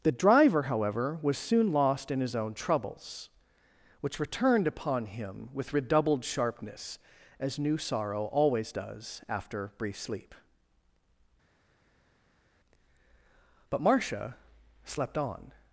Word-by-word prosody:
The 155 - +5
driver, 210 - +7
however, 120 +4 -1
was 145 -2 +1
soon 230 -3 +3
lost 135 -2 +2
in 135 -2 -1
his 125 -2 -2
own 110 -1 -3
troubles, - - -3 0.7
which 140 +1 -5
returned 235 - +3
upon 135 -5 -2
him 105 +1 -10
with 135 0 -6
redoubled 145 -1 +3
sharpness 120 -2 -4 0.4
as 135 +1 -4
new 150 +1 +1
sorrow 105 -7 -3
always 125 -2 +2
does - - -9
after 100 -1 -6
brief 105 -3 -6
sleep. - - -8 3.4
But - - -3
Marcia - - +2 0.5
slept - - -5
on. - - -5
135 Hz, 110 wpm, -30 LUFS, 110-150 Hz, 3.4 s, driver